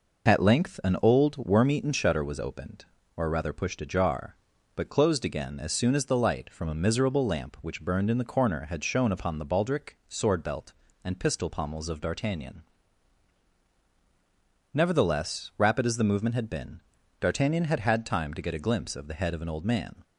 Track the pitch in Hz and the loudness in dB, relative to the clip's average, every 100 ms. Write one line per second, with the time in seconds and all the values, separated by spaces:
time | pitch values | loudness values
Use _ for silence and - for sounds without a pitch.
0 | _ _ - 104 95 127 - - 92 90 | _ _ 4 6 6 4 2 -2 0 4
1 | 110 127 147 143 90 101 131 143 147 143 | 6 6 4 0 2 4 4 2 -2 0
2 | 90 78 73 73 62 - 69 - - _ | 2 2 -2 -4 -6 -8 -14 -16 -20 _
3 | _ - 80 80 78 - 95 - 73 92 | _ -4 -2 0 -2 -4 -6 -6 -4 2
4 | 92 69 - _ _ _ _ - 85 - | 2 0 -8 _ _ _ _ -8 -2 2
5 | 156 147 85 76 65 71 76 - 120 143 | 2 2 -2 -4 -6 -8 -6 0 2 0
6 | - 127 110 65 - - 80 78 95 117 | 0 0 2 0 -8 -6 -4 0 2 2
7 | 131 139 123 78 62 - 80 - 78 92 | 2 2 0 -2 -4 -10 -10 -6 -2 0
8 | 101 120 120 - 123 76 71 82 - 139 | 2 0 0 0 0 0 -4 -6 -2 0
9 | 123 92 87 76 73 90 107 143 - _ | 0 0 -2 -4 0 0 0 -4 -8 _
10 | _ - 113 90 78 73 - _ _ _ | _ -2 0 0 -2 -8 -10 _ _ _
11 | 92 90 156 - 85 - 76 78 80 78 | -8 -4 -2 -2 -4 -4 -6 -6 -6 -6
12 | 82 82 107 87 65 82 _ _ _ _ | -4 -4 -4 -6 -10 -14 _ _ _ _
13 | _ _ _ _ _ _ _ _ _ _ | _ _ _ _ _ _ _ _ _ _
14 | _ _ _ _ _ _ _ 139 175 160 | _ _ _ _ _ _ _ 0 2 4
15 | 92 73 78 - - - 107 110 120 117 | 4 2 -2 -8 -12 2 2 4 0 2
16 | 107 101 113 120 110 78 62 80 _ _ | 2 2 0 -2 -4 -8 -8 -16 _ _
17 | _ _ 92 - 139 165 160 156 107 113 | _ _ -2 2 0 2 0 0 2 0
18 | 113 95 76 71 82 80 85 110 - - | 0 -2 -2 -4 -4 -4 -2 -2 -4 -10
19 | 73 80 90 82 82 78 95 117 64 - | -10 -4 -2 -2 -4 -4 -2 -2 -4 -14
20 | - | -20